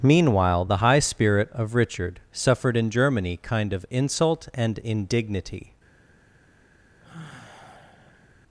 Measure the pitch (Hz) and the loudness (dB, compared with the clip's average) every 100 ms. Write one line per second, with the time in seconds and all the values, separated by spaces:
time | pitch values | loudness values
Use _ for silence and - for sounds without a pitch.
0 | 131 165 160 101 90 87 92 95 117 143 | 6 6 6 4 2 0 0 2 4 2
1 | - - 107 101 107 - 110 120 113 - | 0 0 2 2 -2 -6 -2 0 -2 -2
2 | 110 92 - - - 127 131 117 113 113 | -8 -10 -18 -2 0 2 0 0 0 0
3 | 139 123 90 87 - 113 104 95 - 127 | 0 0 -4 -8 -6 -4 -4 -6 -6 -4
4 | 139 - 160 160 - - 113 104 113 107 | -4 0 -2 -2 -8 -4 -4 -4 -6 -6
5 | 95 120 110 101 - 98 - _ _ _ | -2 -2 -2 -8 -8 -16 -16 _ _ _
6 | _ _ _ _ _ _ _ _ _ _ | _ _ _ _ _ _ _ _ _ _
7 | - 165 151 127 113 - - - - - | -20 -20 -20 -20 -20 -20 -20 -20 -20 -20
8 | - _ _ _ _ | -20 _ _ _ _